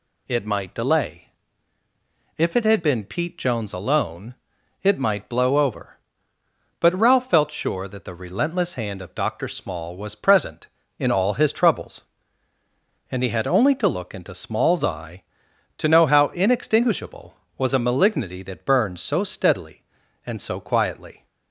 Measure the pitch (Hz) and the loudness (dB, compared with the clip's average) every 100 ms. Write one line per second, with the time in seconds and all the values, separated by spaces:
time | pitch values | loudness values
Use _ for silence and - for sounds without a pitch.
0 | _ _ - 120 107 101 98 - 123 156 | _ _ -4 -4 0 -2 -2 -4 0 0
1 | 90 76 _ _ _ _ _ _ _ _ | 0 -10 _ _ _ _ _ _ _ _
2 | _ _ _ - 170 233 214 220 156 120 | _ _ _ -2 0 2 2 2 2 0
3 | 98 - 170 - 127 120 107 92 107 147 | -4 -6 -6 -4 -2 -2 -4 -6 0 0
4 | 90 85 107 - _ _ _ _ 190 165 | 0 -8 -14 -16 _ _ _ _ -2 0
5 | 123 104 - 120 127 143 143 110 - _ | -2 -2 -4 0 2 2 0 -4 -18 _
6 | _ _ _ _ _ _ _ _ 170 185 | _ _ _ _ _ _ _ _ 0 4
7 | 233 262 254 160 151 - 131 95 95 98 | 4 4 4 2 2 -4 -4 -4 -6 -8
8 | - 87 90 95 156 175 175 - 104 98 | -10 -10 -8 -2 -2 0 -2 -4 -6 -6
9 | 90 - 104 - 127 - - 90 82 90 | -8 -4 -4 -4 -10 -8 -8 -6 -6 -8
10 | 107 - - 196 85 78 - _ _ _ | -10 -2 4 4 4 -12 -20 _ _ _
11 | 127 98 95 101 147 - 175 110 - - | 0 2 0 2 0 4 2 2 -8 -14
12 | _ _ _ _ _ _ _ _ _ _ | _ _ _ _ _ _ _ _ _ _
13 | _ 127 123 113 120 180 269 269 190 95 | _ -2 0 0 2 4 4 4 0 -2
14 | 87 98 87 90 - 113 143 175 104 78 | -6 -10 -10 -10 -4 0 2 2 0 -4
15 | 80 90 _ _ _ _ _ - 151 160 | -12 -16 _ _ _ _ _ -6 4 4
16 | 151 147 147 - 202 247 - 220 240 - | 6 4 4 0 0 0 2 0 2 -2
17 | - - - _ _ - 131 131 120 127 | -6 -14 -18 _ _ -4 0 2 0 2
18 | 202 180 87 92 95 92 - 135 104 90 | 2 2 -4 -8 -10 -8 0 2 2 -4
19 | - 151 - - 175 117 80 - _ _ | -4 -2 -4 0 0 0 -6 -18 _ _
20 | _ _ - 113 - 98 - 117 101 80 | _ _ -8 -8 -6 -6 0 0 0 -4
21 | 87 - _ _ _ | -14 -20 _ _ _